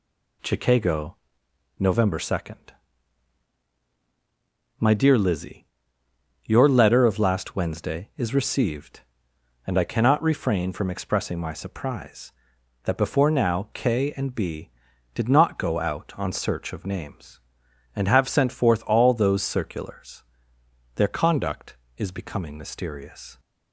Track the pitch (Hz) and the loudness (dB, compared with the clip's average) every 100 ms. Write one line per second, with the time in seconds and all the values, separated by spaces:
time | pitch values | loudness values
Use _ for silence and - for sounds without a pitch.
0 | _ _ _ _ - - - 123 107 78 | _ _ _ _ -4 -2 2 2 2 -2
1 | 78 - _ _ _ _ _ _ 95 92 | -4 -12 _ _ _ _ _ _ 2 4
2 | 110 80 - 87 - 110 - _ _ _ | 2 0 -4 -4 -4 -18 -20 _ _ _
3 | _ _ _ _ _ _ _ _ _ _ | _ _ _ _ _ _ _ _ _ _
4 | _ _ _ _ _ _ _ _ 107 104 | _ _ _ _ _ _ _ _ 2 4
5 | 135 123 95 80 76 - _ _ _ _ | 4 4 2 -2 -6 -16 _ _ _ _
6 | _ _ _ _ - 110 143 127 107 123 | _ _ _ _ 2 4 6 6 6 6
7 | 123 98 98 92 - 95 85 80 82 80 | 4 2 0 0 -4 -4 -4 -4 -6 -8
8 | 98 - 117 135 - - 101 73 - - | -10 -8 -2 -2 -2 -2 -2 -2 -12 -20
9 | _ _ _ _ _ _ - 92 87 113 | _ _ _ _ _ _ -2 -2 0 2
10 | 120 147 160 156 - 98 90 - 95 90 | 2 2 0 -2 0 0 -2 -4 -4 -4
11 | - 104 - 85 82 78 - - 135 113 | -2 -2 -2 -6 -6 -8 -12 -8 -6 -6
12 | 71 - - _ _ _ _ _ - 92 | -10 -16 -20 _ _ _ _ _ -6 -2
13 | 104 139 147 156 95 87 101 - 120 117 | 0 2 2 2 0 0 -4 -4 -2 0
14 | 143 139 135 123 90 80 - _ _ _ | -2 -4 -6 -2 -4 -4 -12 _ _ _
15 | _ - 113 143 160 - 90 82 82 76 | _ -4 2 4 4 0 -4 -2 -2 -4
16 | - - 95 - - 78 - 87 95 95 | -10 -6 -4 -2 -4 -4 -6 -10 -6 -6
17 | 73 - - - _ _ _ _ _ - | -8 -16 -20 -20 _ _ _ _ _ -4
18 | 98 127 131 - 127 - 120 113 - 110 | 2 2 2 0 0 2 2 2 2 4
19 | 127 113 101 98 - 95 82 - - - | 4 4 2 2 -2 -4 -4 -8 -12 -14
20 | - - _ _ _ _ _ _ _ - | -20 -20 _ _ _ _ _ _ _ -2
21 | 104 - 170 156 80 73 - - _ - | -2 2 2 2 -2 -6 -14 -20 _ -6
22 | 98 92 - 104 80 73 - - 85 71 | -6 -6 -6 -6 -6 -10 -12 -8 -8 -8
23 | 69 - - - _ _ _ | -12 -16 -20 -20 _ _ _